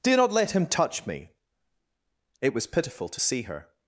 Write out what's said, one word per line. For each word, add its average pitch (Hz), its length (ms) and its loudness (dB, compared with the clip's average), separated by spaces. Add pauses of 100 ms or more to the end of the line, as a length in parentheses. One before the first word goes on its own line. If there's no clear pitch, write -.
Do 254 120 6
not 247 160 4
let 214 200 2
him 185 160 2
touch - 380 0
me!" 76 240 -8 (1120)
It 131 120 2
was 113 140 -4
pitiful - 420 -4
to - 120 -8
see - 220 -2
her. 92 260 -12 (180)